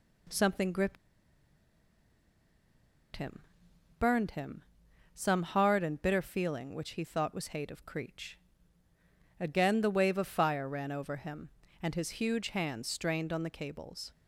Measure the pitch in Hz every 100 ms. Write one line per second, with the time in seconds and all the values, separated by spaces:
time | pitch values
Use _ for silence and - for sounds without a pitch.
0 | _ _ - - 196 185 185 180 196 -
1 | _ _ _ _ _ _ _ _ _ _
2 | _ _ _ _ _ _ _ _ _ _
3 | _ - 139 - - _ - - _ _
4 | 233 240 208 - 139 - - _ - -
5 | _ - - 185 170 196 202 202 165 151
6 | 185 190 - 190 175 139 135 - 156 -
7 | 160 165 151 - - 151 147 - - 156
8 | 123 - - - _ _ _ _ _ _
9 | _ _ _ _ 175 185 185 220 214 190
10 | 190 190 180 - 156 143 135 143 139 143
11 | 139 143 147 151 151 - - - 175 175
12 | 165 - 226 226 - 202 160 117 - -
13 | 170 160 160 165 165 - 143 156 - -
14 | - _